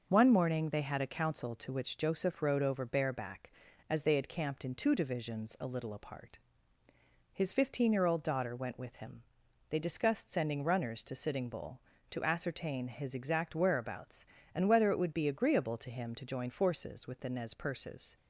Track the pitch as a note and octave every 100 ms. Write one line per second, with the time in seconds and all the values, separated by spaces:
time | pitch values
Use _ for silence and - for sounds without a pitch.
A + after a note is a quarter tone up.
0 | _ F#3+ B3+ G#3 E3+ D#3+ D#3 D3+ C#3 C#3+
1 | C3+ - D#3+ D3+ A#2+ A#2 - C3 B2 -
2 | D#3 D#3+ F3+ - D3+ C#3+ C#3 C3+ B2 C#3+
3 | C3+ B2 G2 G2 - - - _ _ D#3
4 | D#3 C#3+ C3+ - D3 C3+ C3 B2+ C#4+ B3
5 | C3+ B2 A#2 A2 A2 - C3 B2 A#2 G#2
6 | - - - - _ _ _ _ _ _
7 | _ _ _ - F#3+ - C4+ - A#3 G#3+
8 | F3+ E3 D#3 C3+ A#2+ B2 B2+ B2 B2+ -
9 | A#2 A#2 - _ _ _ _ D#3 E3 -
10 | A3+ A3 - F3+ D#3 C#3+ D3 F#3 B2 A#2
11 | - C3+ D#3 C3+ B2 A2+ D2 C3 _ _
12 | _ - - E3+ F3 - D#3+ C3 B2 A#2
13 | C#3 B2+ B2+ D#3+ E3 D#3 F#3 C#3+ A2+ F#2+
14 | - - - - - D#3 F#3+ A3+ G#3 -
15 | F3 E3 D3 C#3 C#4 B3+ B2 A2+ B2+ A#2+
16 | A#2 A#2 C3 C3 B2 - F#3 E3 B2 -
17 | - B2+ B2 B2 A2+ - D3 C3 - -
18 | - -